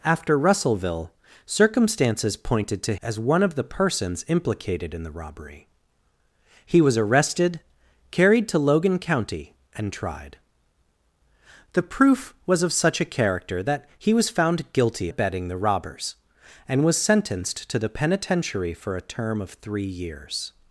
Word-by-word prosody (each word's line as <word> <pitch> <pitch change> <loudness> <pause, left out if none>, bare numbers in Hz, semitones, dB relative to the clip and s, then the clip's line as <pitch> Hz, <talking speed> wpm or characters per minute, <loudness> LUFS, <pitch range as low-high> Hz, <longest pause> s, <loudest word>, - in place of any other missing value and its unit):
After 165 -1 +2
Russellville, 100 - +1 0.3
circumstances 205 - +3
pointed 105 -4 -3
to 110 - -1
as 115 -2 -6
one 150 - +3
of 200 -4 +2
the 125 -4 -3
persons 110 - -2
implicated 105 - -2
in 85 -1 -9
the 80 - -12
robbery. 75 -2 -15 1.0
He 170 - +6
was 135 -6 +4
arrested, 150 +9 +3 0.5
carried 205 +5 +5
to 170 - +1
Logan 160 +6 +3
county 105 - -4 0.2
and 105 -2 -5
tried. - - -9 1.4
The 180 - +2
proof 265 +7 +3
was 185 -1 +3
of 175 -3 +1
such 170 -1 +3
a 170 - -1
character 95 - -1
that 145 +5 -3
he 210 - +1
was 225 -1 +4
found 170 -5 0
guilty 115 -7 +1
abetting 90 +1 -3
the 90 +1 -7
robbers, 100 -2 -2 0.5
and 135 +2 +2
was 165 +1 +4
sentenced 195 - 0
to 125 - -1
the 110 -1 -3
penitentiary 155 - -1
for 95 +3 -7
a - - -7
term 110 +3 -5
of 95 - -10
three 105 -2 -7
years. 85 -5 -7
125 Hz, 145 wpm, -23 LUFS, -, 1.4 s, He